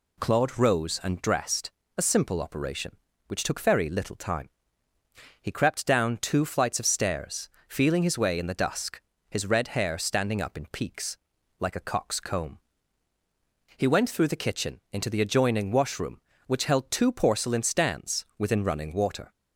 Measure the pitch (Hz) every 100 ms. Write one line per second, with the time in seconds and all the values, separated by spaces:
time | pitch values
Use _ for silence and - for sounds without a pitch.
0 | _ _ - 113 131 - 123 90 82 -
1 | 95 90 - 90 - - - _ _ -
2 | - 220 147 87 71 76 69 71 - -
3 | _ _ _ 104 - 151 - 156 78 95
4 | 92 - - 80 65 _ _ _ _ _
5 | _ - - _ - - 147 - - 127
6 | 117 117 - 147 156 - 123 - - -
7 | 101 76 - - - _ _ - 139 175
8 | 175 123 104 85 87 92 95 - - -
9 | _ _ _ 104 98 110 123 123 92 82
10 | - 101 101 107 85 - 76 - 107 -
11 | - - _ _ _ _ 92 90 - 101
12 | - - - 95 80 - _ _ _ _
13 | _ _ _ _ _ _ _ _ 131 165
14 | 240 - 156 - - - - 62 _ 98
15 | 104 107 104 131 127 110 98 120 139 -
16 | 69 60 _ _ - 123 - 135 - -
17 | 247 247 139 107 123 117 - - 156 71
18 | - - - - 104 107 98 76 78 90
19 | 101 - - _ _